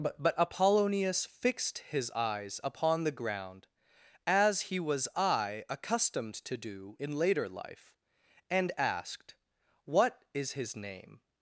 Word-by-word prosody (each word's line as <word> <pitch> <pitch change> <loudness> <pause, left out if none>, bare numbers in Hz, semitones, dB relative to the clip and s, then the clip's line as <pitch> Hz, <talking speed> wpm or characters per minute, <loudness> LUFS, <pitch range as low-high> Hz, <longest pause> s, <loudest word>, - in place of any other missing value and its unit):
But; 150 -1 -4
but 165 - +5
Apollonius 190 +1 +3
fixed 250 0 -1
his 135 -5 -3
eyes 105 -3 -3
upon 160 +4 +1
the 155 - +1
ground, 100 -7 -6 0.6
as 200 +3 +5
he 195 -3 -3
was 145 -6 0
i 110 - +1
accustomed 135 - 0
to 125 - -6
do 100 -2 -12
in 145 +1 -5
later 175 - +2
life, 90 -1 -14 0.5
and 185 -1 +2
asked:" - - -2 0.5
What - - +3
is 140 -1 -2
his 125 -5 -6
name?" 100 -3 -12
145 Hz, 130 wpm, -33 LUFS, -, 0.6 s, but